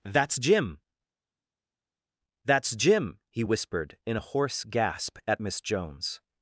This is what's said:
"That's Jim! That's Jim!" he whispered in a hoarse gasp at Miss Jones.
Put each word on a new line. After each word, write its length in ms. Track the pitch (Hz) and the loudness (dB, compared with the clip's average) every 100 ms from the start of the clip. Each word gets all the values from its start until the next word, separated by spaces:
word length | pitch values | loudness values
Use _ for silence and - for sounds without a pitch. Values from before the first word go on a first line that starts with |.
"That's 360 | - 139 139 - | 0 0 2 0
Jim! 400 | 123 214 113 73 _ _ _ _ _ _ _ _ _ _ _ _ _ _ _ _ | 4 4 2 -8 _ _ _ _ _ _ _ _ _ _ _ _ _ _ _ _
That's 320 | - 135 - 110 | 2 2 2 2
Jim!" 440 | 135 214 110 - _ | 4 4 2 -8 _
he 140 | - | -4
whispered 560 | 110 110 - 87 76 - - | 0 0 0 -4 -6 -10 -6
in 100 | |
a 60 | 113 | -6
hoarse 440 | - 139 143 - | -4 -2 -2 -4
gasp 540 | 110 117 107 - - - - | -4 0 0 -2 -8 -6 -4
at 160 | 107 | -2
Miss 200 | 104 - | -2 -6
Jones. 600 | - 101 82 71 - - _ _ | -4 -4 -4 -8 -10 -10 _ _